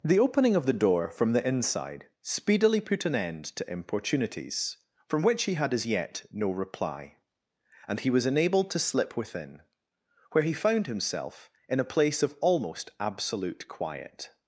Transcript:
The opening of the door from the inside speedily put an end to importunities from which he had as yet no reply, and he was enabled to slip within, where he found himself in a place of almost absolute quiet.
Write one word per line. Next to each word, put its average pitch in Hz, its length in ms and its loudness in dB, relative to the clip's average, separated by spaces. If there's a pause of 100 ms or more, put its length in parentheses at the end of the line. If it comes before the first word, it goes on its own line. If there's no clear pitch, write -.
The 175 160 6
opening 262 360 4
of 156 100 2
the 131 80 4
door 92 380 4
from 113 220 2
the 120 140 2
inside 78 600 -2 (160)
speedily 214 580 2
put 208 240 -2
an 160 100 0
end 82 300 -4 (120)
to - 140 -6
importunities 90 1080 -4 (280)
from 151 160 0
which 233 220 2
he 196 100 0
had 147 200 0
as 113 120 -2
yet 107 460 -4
no 104 200 -2
reply, 82 680 -6 (680)
and 104 140 -4
he 131 100 -2
was 123 160 2
enabled 175 460 2
to 175 80 -4
slip - 380 0
within, 78 460 -8 (680)
where 156 140 4
he 160 80 0
found 214 340 0
himself 90 640 -6 (180)
in 131 120 0
a 127 40 0
place 151 380 2
of - 160 -2
almost 147 520 0 (100)
absolute 98 680 -4
quiet. - 640 -10 (160)